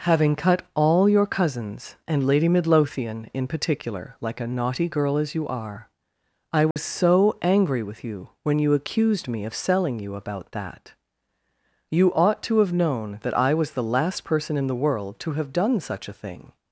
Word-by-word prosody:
"Having 155 Hz, -3 st, +4 dB
cut 180 Hz, +3 st, +2 dB
all 160 Hz, +6 st, +5 dB
your 205 Hz, 0 st, +5 dB
cousins, 125 Hz, -, -3 dB
and 145 Hz, -4 st, 0 dB
Lady 145 Hz, +4 st, +4 dB
Midlothian 145 Hz, -10 st, +2 dB
in 130 Hz, -1 st, -2 dB
particular, 135 Hz, -, -4 dB
like 115 Hz, +2 st, -5 dB
a 120 Hz, -, -4 dB
naughty 125 Hz, +7 st, -1 dB
girl 145 Hz, -3 st, 0 dB
as 150 Hz, -1 st, -2 dB
you 160 Hz, -2 st, -2 dB
are. 110 Hz, -6 st, -8 dB, 0.6 s
I 155 Hz, -1 st, +4 dB
was 155 Hz, -1 st, 0 dB
so 185 Hz, +5 st, +3 dB
angry 180 Hz, -, +2 dB
with 105 Hz, +1 st, -10 dB
you 105 Hz, -6 st, -9 dB
when 150 Hz, 0 st, +1 dB
you 150 Hz, -1 st, +2 dB
accused 210 Hz, -, +1 dB
me 115 Hz, -4 st, -4 dB
of 110 Hz, -, -7 dB
selling 180 Hz, -, 0 dB
you 100 Hz, 0 st, -8 dB
about 100 Hz, -2 st, -9 dB
that. -, -, -10 dB, 1.0 s
You 180 Hz, +3 st, +4 dB
ought 190 Hz, +6 st, +3 dB
to 225 Hz, -2 st, +2 dB
have 205 Hz, -4 st, +4 dB
known 130 Hz, -13 st, -1 dB
that -, -, -3 dB
I 130 Hz, +4 st, +3 dB
was 155 Hz, -1 st, -1 dB
the 130 Hz, -, -3 dB
last 130 Hz, +10 st, -1 dB
person 155 Hz, -1 st, -1 dB
in 140 Hz, -2 st, -1 dB
the 130 Hz, -, -2 dB
world 115 Hz, -7 st, -2 dB
to 160 Hz, -, -4 dB
have 150 Hz, -2 st, -4 dB
done 210 Hz, -, +1 dB
such 105 Hz, -, -8 dB
a 100 Hz, -, -10 dB
thing." 100 Hz, -3 st, -13 dB
150 Hz, 185 wpm, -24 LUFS, 120-170 Hz, 1.0 s, all